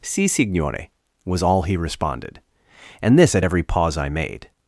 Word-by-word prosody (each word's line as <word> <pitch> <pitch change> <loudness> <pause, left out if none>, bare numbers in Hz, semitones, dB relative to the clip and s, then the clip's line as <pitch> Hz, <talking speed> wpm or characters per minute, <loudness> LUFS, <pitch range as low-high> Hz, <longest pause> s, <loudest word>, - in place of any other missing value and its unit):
"Si, 195 0 0
signore," 90 - -1 0.4
was 90 0 -3
all 95 +2 +3
he 95 0 -2
responded, 85 -2 -6 0.6
and 120 +9 +6
this 165 -10 +6
at 95 -1 +2
every 90 -2 0
pause 85 -2 -1
I 70 -2 -3
made. 75 +1 -7
90 Hz, 165 wpm, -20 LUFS, 80-95 Hz, 0.6 s, and